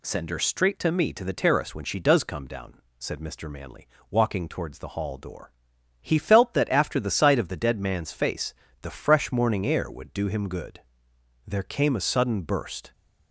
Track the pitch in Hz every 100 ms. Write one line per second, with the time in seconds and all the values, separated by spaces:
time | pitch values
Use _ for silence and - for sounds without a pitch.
0 | - 95 82 82 - - 185 - 165 180
1 | 120 71 92 92 175 107 - 78 73 95
2 | 110 165 - 80 67 65 55 - _ _
3 | - 73 80 - 78 71 67 58 - _
4 | _ 104 110 98 82 - 82 76 76 -
5 | 76 67 71 - - _ _ _ _ _
6 | - 156 - 220 247 147 123 135 - 139
7 | 98 - 147 135 87 87 117 113 98 92
8 | 80 - 143 - - _ _ _ 82 -
9 | - 151 - 123 120 101 104 147 62 58
10 | - - 101 107 101 87 55 - _ _
11 | _ _ _ _ - 196 - - 147 113
12 | - 127 127 107 80 95 - - - _
13 | _ _ _